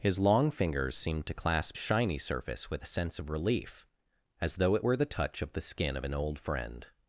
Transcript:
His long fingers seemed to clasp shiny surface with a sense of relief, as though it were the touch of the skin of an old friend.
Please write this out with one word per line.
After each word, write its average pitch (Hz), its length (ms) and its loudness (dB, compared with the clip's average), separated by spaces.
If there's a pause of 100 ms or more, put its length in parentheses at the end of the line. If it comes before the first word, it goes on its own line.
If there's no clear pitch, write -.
His 95 180 4
long 107 300 6
fingers 71 480 0
seemed 78 300 0
to - 60 -6
clasp - 440 -2
shiny 110 400 0
surface - 520 -4
with 73 140 -4
a - 80 -2
sense 85 280 -2
of 76 100 -8
relief, 85 580 -2 (540)
as 85 160 0
though 92 180 4
it 98 100 0
were 123 140 2
the 143 80 0
touch - 380 -4
of 73 100 -6
the - 80 -4
skin 71 340 0
of 65 80 -4
an 69 120 -4
old 73 240 -2
friend. 60 480 -6 (220)